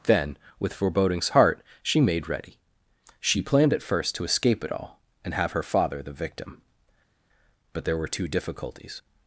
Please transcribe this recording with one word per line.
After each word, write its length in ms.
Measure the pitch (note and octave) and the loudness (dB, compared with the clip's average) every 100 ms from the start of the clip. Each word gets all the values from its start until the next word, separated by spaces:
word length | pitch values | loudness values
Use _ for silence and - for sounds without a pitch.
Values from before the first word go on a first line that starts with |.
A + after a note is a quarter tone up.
Then, 340 | - G2+ D2 - - _ | 4 4 2 -8 -18 _
with 140 | F#2+ | -6
forebodings 560 | - F#2+ F2 F#2+ F2 - | 0 0 2 2 0 2
heart, 340 | C#3 F#2+ - _ - | 6 6 2 _ -10
she 200 | - D#3+ | 0 4
made 280 | A#2 E2+ D#2+ | 4 2 -2
ready. 280 | D2 - _ _ _ _ _ - _ | -6 -8 _ _ _ _ _ -20 _
She 220 | - G2+ | -2 -2
planned 320 | F#2+ C#3 D3+ | 2 4 4
at 100 | D3+ | 2
first 320 | - F2+ - | 0 -2 -2
to 80 | - | -6
escape 400 | - - B2 A2 | -4 0 2 0
it 80 | - | -4
all 280 | - - - _ _ | -6 -8 -18 _ _
and 100 | F2+ | -8
have 180 | E2 E2+ | -4 -2
her 120 | E2+ | -2
father 380 | - G2+ E2 D2 | 0 0 0 -4
the 100 | C#2 | -10
victim. 500 | C#2 D#2+ - - - _ _ _ _ _ _ _ _ _ _ _ | -8 -8 -8 -14 -16 _ _ _ _ _ _ _ _ _ _ _
But 120 | D#2+ D2+ | -6 -2
there 120 | D#2+ | -2
were 100 | D#2+ | -4
two 200 | - E2+ | -4 -2
difficulties. 720 | F2+ - D2+ B1+ - - - _ _ | -2 -4 -8 -10 -10 -16 -18 _ _